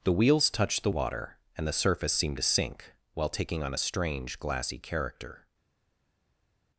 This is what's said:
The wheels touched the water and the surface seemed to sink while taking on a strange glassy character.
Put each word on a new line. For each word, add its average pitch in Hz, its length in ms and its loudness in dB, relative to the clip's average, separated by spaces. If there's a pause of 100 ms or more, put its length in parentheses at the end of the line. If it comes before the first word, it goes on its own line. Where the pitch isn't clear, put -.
The 92 100 4
wheels 131 360 6
touched - 320 0
the - 80 2
water - 520 -2 (180)
and 80 100 -2
the 78 60 0
surface 85 400 2
seemed 73 240 0
to 80 60 -4
sink - 500 -2 (220)
while 78 140 0
taking 82 360 -2
on 67 100 -2
a - 80 -4
strange 71 560 -2
glassy 67 400 -4
character. - 720 -6 (1300)